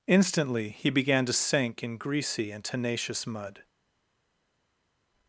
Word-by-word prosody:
Instantly 155 Hz, -, +3 dB
he 110 Hz, +7 st, -1 dB
began 135 Hz, -2 st, +3 dB
to 125 Hz, -, -1 dB
sink 125 Hz, -8 st, +2 dB
in 115 Hz, -1 st, -6 dB
greasy 140 Hz, -4 st, -2 dB
and 105 Hz, 0 st, -12 dB
tenacious 120 Hz, -1 st, -3 dB
mud. 105 Hz, -4 st, -10 dB
125 Hz, 115 wpm, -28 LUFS, 115-145 Hz, -, Instantly